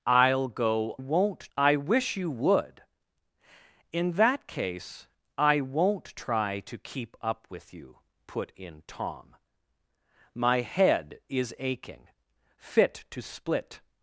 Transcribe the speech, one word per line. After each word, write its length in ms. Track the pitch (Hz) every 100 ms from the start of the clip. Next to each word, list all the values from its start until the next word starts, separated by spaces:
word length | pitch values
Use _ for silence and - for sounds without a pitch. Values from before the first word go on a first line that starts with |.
"I'll 420 | - 123 131 135 131
go 500 | 110 113 110 110
won't." 580 | - 131 160 202 180 - -
"I 200 | 143 147
wish 400 | 143 254 247 196
you 140 | 175
would." 520 | 120 143 180 71 - _ _ _ _ _ _ _ - - _ _
"In 200 | 165 175
that 340 | 170 226 277 -
case 640 | - 95 90 - - - _ _ -
I 220 | 147 147
won't 580 | 131 139 190 202 - -
try 440 | - 113 104 101
to 160 | - 117
keep 380 | - 135 113 -
up 240 | 113 110 _
with 240 | 87 -
you," 260 | 85 65 - _ _ -
put 260 | 120 95 -
in 280 | 90 78 -
Tom. 480 | - 98 71 - _ _ _ _ _ _ _ _ _ _
"My 280 | 120 120 123
head 580 | 120 - 185 104 73 73 _
is 260 | 131 123 -
aching 520 | 131 127 - 64 - _ _ _ _ _
fit 480 | - - 190 - -
to 120 | -
split." 600 | - - - 147 - - _ _